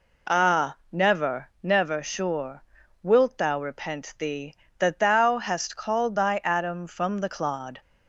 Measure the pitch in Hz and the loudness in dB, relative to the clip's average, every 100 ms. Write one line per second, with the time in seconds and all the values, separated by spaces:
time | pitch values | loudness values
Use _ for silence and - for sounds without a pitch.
0 | _ _ - 175 180 165 139 - _ 170 | _ _ -2 2 4 4 0 -6 _ 2
1 | 196 185 143 123 - _ 175 196 160 151 | 2 4 0 -4 -10 _ 0 2 2 -4
2 | 147 - 185 160 131 143 _ - _ _ | -6 -4 -2 -2 -6 -12 _ -20 _ _
3 | 180 240 254 - 160 143 143 143 165 147 | 2 4 4 0 0 0 -4 -8 -8 -8
4 | - - 156 143 143 _ _ _ 180 170 | -10 -8 -6 -6 -12 _ _ _ 0 2
5 | 208 214 233 240 208 175 - - - 220 | 4 6 4 2 -2 -4 -4 -8 -2 0
6 | 240 208 196 202 175 175 175 175 175 - | 0 0 0 0 0 0 -2 -6 -10 -4
7 | 180 202 190 - 151 135 131 127 _ _ | -4 -2 -6 -4 -4 -4 -10 -16 _ _